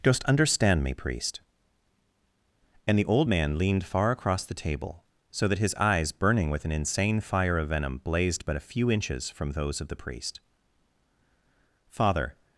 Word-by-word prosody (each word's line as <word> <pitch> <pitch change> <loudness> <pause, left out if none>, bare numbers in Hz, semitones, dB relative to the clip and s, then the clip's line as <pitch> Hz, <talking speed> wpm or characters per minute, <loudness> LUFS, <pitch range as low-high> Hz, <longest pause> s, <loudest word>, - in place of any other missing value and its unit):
Dost 130 -1 +4
understand 135 - +5
me, 65 -1 -2
priest?" 60 -1 -5 1.5
And 105 -1 +5
the 105 - +3
old 155 +3 +3
man 75 -3 +1
leaned 95 0 +1
far 105 +7 +1
across 95 -6 -1
the - - -9
table 80 +3 -6 0.3
so - - 0
that 100 0 +1
his 105 -3 +1
eyes, 85 -8 +2
burning 100 -4 +2
with 75 +1 -4
an 80 - -2
insane 95 +9 +1
fire 95 -4 0
of 75 -2 -3
venom, 70 -5 -3
blazed 85 +1 0
but - - -3
a - - -11
few 120 0 +1
inches 100 - -1
from 70 -2 -6
those 75 -2 -4
of - - -8
the - - -8
priest. - - -8 1.5
Father - - 0
95 Hz, 165 wpm, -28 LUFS, 75-105 Hz, 1.5 s, understand